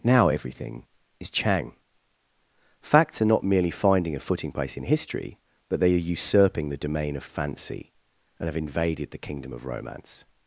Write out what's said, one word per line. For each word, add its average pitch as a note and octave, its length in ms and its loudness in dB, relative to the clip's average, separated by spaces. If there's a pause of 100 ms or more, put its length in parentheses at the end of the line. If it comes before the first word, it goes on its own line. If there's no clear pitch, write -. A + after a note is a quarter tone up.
Now, A#2+ 260 6
everything B1 560 -6 (340)
is - 100 -8
chang. E2 440 -2 (1080)
Facts - 400 2
are A2 40 4
not A2 180 4
merely F#2 280 2
finding F2+ 440 2
a C2+ 40 -6
footing E2 320 -4
place C2+ 240 -4
in C2 80 -8
history, - 540 -2 (320)
but F2 100 -2
they F2+ 140 4
are F2+ 40 4
usurping F2 720 2
the C#2+ 80 -4
domain D2+ 400 -4
of C#2 80 -8
Fancy, - 680 -8 (480)
and E2+ 80 -4
have D#2 80 -6
invaded D#2 560 -2
the - 60 -14
kingdom C2 360 -10
of A#1+ 140 -12
Romance. A#1 580 -10 (220)